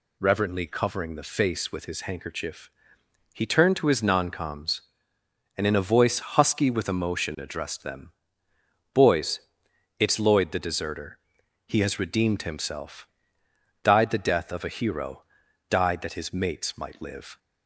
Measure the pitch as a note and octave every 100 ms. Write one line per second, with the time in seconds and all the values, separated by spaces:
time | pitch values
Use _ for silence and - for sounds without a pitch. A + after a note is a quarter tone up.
0 | _ _ F#2+ G#2 G2 F2+ E2+ - G2+ G2
1 | E2 D#2 D2 - G2+ E2 - D#2 - D#2+
2 | - F2+ E2+ - E2+ - - _ _ _
3 | _ _ _ - A2+ - F3+ F#3+ D3+ B2
4 | G#2+ F#2 F2 - D#2+ D2 D#2 - _ _
5 | _ _ _ _ _ - G2+ G#2 F#2+ A#2
6 | A#2+ - - - C#3+ - C3+ A#2 - F#2
7 | F2 F2+ - D#2 C#2+ E2 D2+ - D#2 C2+
8 | E2 _ _ _ _ _ _ _ _ -
9 | C3 E2+ C#2+ - _ _ _ _ _ _
10 | A2 - G#2+ G2+ F2 F2+ E2+ D#2 D#2+ D2
11 | D2 - _ _ _ _ _ A2 G2+ -
12 | F2+ A2+ A2+ G#2 E2+ D2+ - D2 D2 -
13 | - _ _ _ _ _ _ _ - G#2
14 | A2+ A2 F#2+ E2+ - F2 F2 - A2+ D2+
15 | C2+ C2+ _ _ _ _ _ F#2+ F2+ F2
16 | E2+ - E2 F2+ F#2 D2 - - C#2+ -
17 | D2 C#2 - - _ _